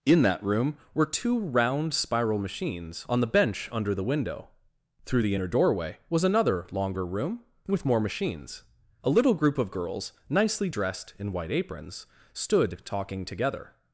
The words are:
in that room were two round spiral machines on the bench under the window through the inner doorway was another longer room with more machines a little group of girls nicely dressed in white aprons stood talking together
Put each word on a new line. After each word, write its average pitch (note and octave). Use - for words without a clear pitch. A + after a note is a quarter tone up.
in D#3
that F#2+
room A2+
were D#3
two A#3+
round C#3
spiral A#2
machines G2
on B2
the A#2
bench E3
under G#2
the F#2
window A2
through B2
the G2+
inner F#2+
doorway G2
was E3
another F#3
longer F#2+
room B2
with F#3+
more A#2+
machines G2+
a B2+
little A#3
group D3
of G#2+
girls F2
nicely G3+
dressed G2
in G2+
white F2
aprons E2
stood A#2
talking F#2+
together A2+